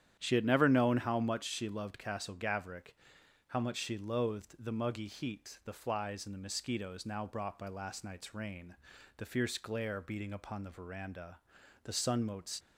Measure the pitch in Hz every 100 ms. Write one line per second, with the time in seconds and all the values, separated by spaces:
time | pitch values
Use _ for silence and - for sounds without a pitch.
0 | _ _ - 120 113 135 147 127 120 120
1 | 123 117 113 113 - - 110 104 104 -
2 | 113 101 - 92 107 104 92 87 - _
3 | - - - _ _ 127 120 117 - 110
4 | 104 117 117 107 - - 113 113 117 113
5 | 104 - 139 104 - - - - - 107
6 | 104 101 104 98 98 - - 117 95 92
7 | 107 107 104 110 101 - 98 98 95 -
8 | 104 90 - 107 107 90 87 90 - -
9 | - - 107 123 120 - - 113 110 98
10 | 90 107 101 101 - 104 95 90 87 95
11 | 95 90 85 87 _ - - - - -
12 | - 120 110 98 - - _